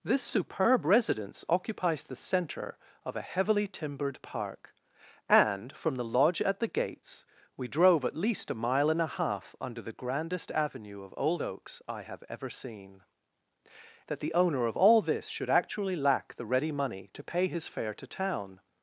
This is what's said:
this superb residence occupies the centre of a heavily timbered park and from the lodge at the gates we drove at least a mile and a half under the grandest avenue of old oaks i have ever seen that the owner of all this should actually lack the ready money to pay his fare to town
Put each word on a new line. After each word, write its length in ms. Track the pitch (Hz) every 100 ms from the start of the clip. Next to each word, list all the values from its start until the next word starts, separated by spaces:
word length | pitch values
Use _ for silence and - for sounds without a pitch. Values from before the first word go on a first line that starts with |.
this 200 | 165 254
superb 600 | - 214 - - 202 254
residence 600 | 147 220 220 107 101 - -
occupies 580 | 185 202 202 175 156
the 100 | -
centre 600 | 131 - 180 175 - 107 - _ _
of 100 | -
a 60 | 107
heavily 460 | - 180 190 208 202
timbered 520 | - 151 139 143 135
park 500 | - 127 101 - - _ _ _ - - -
and 420 | 214 117 98 117
from 220 | - 156
the 100 | 127
lodge 360 | 117 123 151 170
at 180 | - 190
the 80 | 220
gates 560 | - 104 - - - - _ _
we 120 | - 123
drove 360 | 139 185 165
at 120 | 123
least 340 | 139 214 208 -
a 60 |
mile 340 | 113 117 135 151
and 120 | 160
a 60 | 160
half 480 | - 147 98 - -
under 180 | 131 117
the 120 | 104
grandest 600 | - 123 139 160 175 -
avenue 500 | 160 151 120 104 101
of 100 | 98 -
old 260 | 147 170
oaks 400 | 117 95 - - -
i 180 | 113
have 200 | 101 95 -
ever 200 | 117 131
seen 520 | - 127 107 98 98 _ _ _ _ _ _ _ - - - -
that 120 | 143
the 160 | 151
owner 320 | 170 180 139 117
of 100 | -
all 240 | 202 226
this 280 | 160 123 -
should 220 | - 120
actually 440 | 151 - - 196
lack 400 | 175 139 120 -
the 100 | -
ready 280 | 113 127 156
money 380 | 143 135 95 98
to 100 | -
pay 240 | - 175 185
his 220 | 165 -
fare 260 | - 110
to 120 | 107 131
town 520 | - 190 135 98 95 _ _